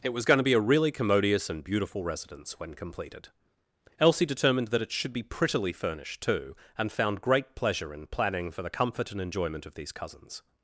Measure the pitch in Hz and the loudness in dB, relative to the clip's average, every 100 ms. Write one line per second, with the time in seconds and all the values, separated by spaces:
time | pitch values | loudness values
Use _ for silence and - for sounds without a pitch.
0 | 127 120 120 139 131 120 107 151 156 - | -2 -2 4 6 8 6 6 4 4 0
1 | 110 101 101 101 - 80 73 101 98 104 | 4 4 6 2 0 -8 -2 -2 0 -2
2 | 85 78 - 73 73 - 82 - 90 85 | -4 -6 -10 -14 -14 -12 -12 -10 -10 -8
3 | 82 - - _ _ _ _ _ _ _ | -10 -12 -18 _ _ _ _ _ _ _
4 | 160 160 160 131 143 127 113 113 110 - | 4 6 0 2 4 4 2 0 -2 -6
5 | 139 123 110 - 165 135 95 - 92 78 | -6 -6 -8 -2 0 0 -2 -2 -4 -4
6 | 67 - - 92 67 - - - 110 - | -10 -6 -2 -2 -4 -14 -14 -6 -4 0
7 | 107 101 120 131 - - 113 95 78 73 | -2 0 2 2 2 -2 -2 -2 -6 -10
8 | 76 - 104 92 87 82 85 - 123 - | -8 -2 0 0 -4 -6 -8 -2 -2 -2
9 | - 101 92 95 85 78 78 - 76 - | -6 -4 -4 -2 -4 -4 -10 -12 -14 -12
10 | 78 - - - _ _ | -12 -14 -18 -18 _ _